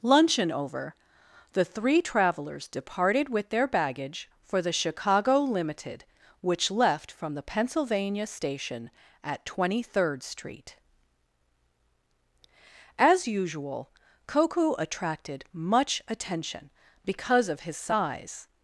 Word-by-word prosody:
Luncheon 280 - +6
over, 140 -3 -6 0.6
the 185 - +4
three 235 - +3
travelers 180 - 0
departed 185 - 0
with 210 -3 -2
their 240 +5 +2
baggage 140 - -3
for 190 - -1
the 175 -1 -1
Chicago 200 - +3
Limited, 180 - -4 0.3
which 180 +1 +1
left 200 -9 +2
from 155 -3 -8
the 145 - -7
Pennsylvania 215 - -1
Station 135 - -6 0.3
at - - -6
Twenty 190 +6 -1
third 170 - -1
Street. - - -12 2.2
As 315 +3 +7
usual, 160 -10 -4 0.4
Koku 320 +2 +3
attracted 155 -3 -5
much 220 +11 +2
attention 165 -9 -6 0.3
because 245 +2 +2
of 150 - -4
his 165 -3 -8
size. 205 -6 -3
190 Hz, 105 wpm, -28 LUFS, 155-240 Hz, 2.2 s, As